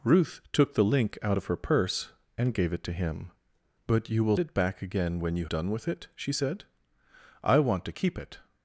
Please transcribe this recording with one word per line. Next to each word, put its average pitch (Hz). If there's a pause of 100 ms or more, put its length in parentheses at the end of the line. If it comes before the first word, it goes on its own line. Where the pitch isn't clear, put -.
Ruth 156 (100)
took -
the 104
link 117
out 101
of 95
her 87
purse - (240)
and 120
gave 87
it 85
to 92
him. 87 (560)
"But 113
you 113
will 107
it 165
back 92
again 87
when 85
you 85
done 85
with 113
it?" -
she -
said. 143 (800)
"I 127
want 113
to -
keep -
it." - (260)